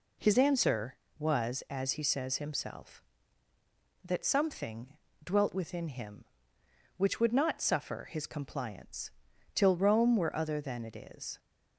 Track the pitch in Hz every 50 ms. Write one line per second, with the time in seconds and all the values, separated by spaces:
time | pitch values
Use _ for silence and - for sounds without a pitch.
0 | _ _ _ _ - 214 196 240 269 285 285 247 - 156 120 110 107 127 - _
1 | _ _ _ - 147 156 151 123 113 120 131 - - - 143 131 135 139 - -
2 | 147 - - 139 127 131 - - 147 156 147 - - - - - - - - -
3 | _ _ _ _ _ _ _ _ _ _ _ _ _ _ _ _ _ _ _ _
4 | - 170 180 - - - - 285 311 320 - - - 117 110 113 120 131 - _
5 | _ _ _ _ - - 180 202 202 - - 190 165 - - 175 170 156 127 127
6 | 110 104 104 104 - _ _ _ _ _ _ _ _ _ _ _ _ _ _ -
7 | 190 196 - - 226 226 226 262 302 330 - - - - - 147 - - 113 -
8 | - - - 156 - - - 151 139 - - 143 127 110 101 69 - - - -
9 | - - - - _ - _ _ - - _ - 202 190 185 170 190 202 214 226
10 | 233 240 240 214 170 156 - - 160 151 151 151 143 135 123 120 117 113 - 107
11 | - - - - - - - - _ _ _ _ _ _ _